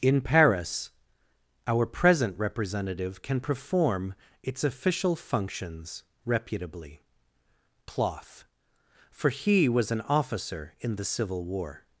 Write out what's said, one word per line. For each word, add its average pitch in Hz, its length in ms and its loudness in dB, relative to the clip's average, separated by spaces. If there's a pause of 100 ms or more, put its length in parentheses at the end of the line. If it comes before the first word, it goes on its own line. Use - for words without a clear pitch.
In 135 200 4
Paris 131 680 4 (760)
our 117 180 2
present 139 540 2
representative 95 800 -4
can 135 180 -2
perform 127 760 0 (260)
its - 220 -6
official 170 520 0
functions 90 840 -6 (240)
reputably 85 760 -4 (840)
cloth; - 600 -4 (680)
for - 180 0
he 180 400 4
was 120 220 2
an 113 100 -2
officer 104 760 -4
in 117 160 -4
the 98 100 -6
Civil 92 400 -4
War. 87 380 -6 (160)